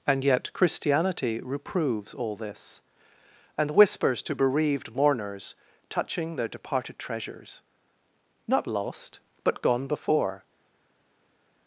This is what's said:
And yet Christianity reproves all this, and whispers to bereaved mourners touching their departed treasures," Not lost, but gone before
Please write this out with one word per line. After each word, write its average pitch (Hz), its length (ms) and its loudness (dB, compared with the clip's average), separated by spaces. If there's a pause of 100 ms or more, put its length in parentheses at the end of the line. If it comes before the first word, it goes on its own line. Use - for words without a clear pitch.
And 135 160 2
yet 131 300 2
Christianity 151 880 2
reproves 131 680 -2
all 110 220 -4
this, 104 460 -8 (760)
and 147 140 0
whispers 156 520 6
to 151 120 -4
bereaved 135 600 0
mourners 117 580 0 (360)
touching 165 480 -4
their 117 120 -2
departed - 500 -6
treasures," 110 640 -10 (880)
Not 254 200 2
lost, 107 520 -4 (240)
but - 180 0
gone 127 260 2
before 127 580 0 (1200)